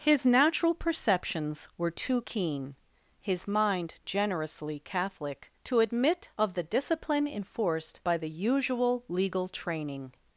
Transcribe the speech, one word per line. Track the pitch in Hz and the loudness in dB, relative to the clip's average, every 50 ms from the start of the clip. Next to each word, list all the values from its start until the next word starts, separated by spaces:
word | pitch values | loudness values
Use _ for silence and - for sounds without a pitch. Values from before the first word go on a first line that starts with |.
| - | 6
His | 302 302 269 - | 4 4 6 6
natural | 254 247 254 285 320 330 - - 330 330 | 4 6 6 6 4 4 2 2 2 2
perceptions | - - 330 311 - - 233 190 180 - - - 165 151 151 151 - - - _ | 2 0 -2 -2 0 2 2 2 2 0 -4 -4 -2 -2 -2 -4 -6 -10 -16 _
were | - 170 170 | -2 -2 -2
too | 165 - - - 254 247 240 | -2 -2 -2 0 0 -2 -2
keen, | - - 226 185 160 147 139 135 139 139 _ _ _ _ _ _ _ _ _ | -4 -4 -2 -2 0 -2 -4 -6 -8 -10 _ _ _ _ _ _ _ _ _
his | - 202 185 175 - | -4 -4 -4 -2 -2
mind | - 202 214 214 208 190 180 170 160 - - | -2 0 2 2 2 0 -2 -4 -6 -10 -12
generously | _ - - 202 208 208 185 160 156 151 - - 156 151 151 143 | _ -4 -2 0 0 0 0 -2 -4 -4 -6 -8 -6 -6 -6 -8
catholic, | _ - - 185 180 196 - - 147 143 139 _ - - _ _ _ | _ -4 -2 -2 -2 -2 -4 -6 -6 -6 -6 _ -14 -20 _ _ _
to | - 254 233 | 2 4 4
admit | 226 214 233 240 247 294 359 - - - _ - | 4 4 2 2 2 2 2 0 -6 -14 _ 0
of | 214 196 175 | 0 0 0
the | 180 | -4
discipline | 160 - - 254 285 - 330 311 - - 294 294 294 | -4 0 -2 -2 0 0 -2 -2 0 0 0 2 2
enforced | 294 - 208 196 - - - 220 175 160 160 160 - - - | 0 -2 -6 -8 -6 -4 -2 0 0 0 0 -4 -8 -12 -4
by | _ 180 170 | _ 0 0
the | 165 165 160 | 0 -2 -6
usual | 156 160 190 226 262 277 262 - 254 240 247 240 247 240 - - | -4 -2 0 2 2 2 2 0 0 2 2 2 2 -2 -4 -4
legal | 175 180 196 190 180 185 185 185 | 0 0 0 2 0 -2 -2 -2
training. | - - - 180 165 156 151 147 139 135 135 131 - _ _ _ _ | -6 -8 -4 -4 -4 -2 -4 -4 -6 -8 -10 -12 -14 _ _ _ _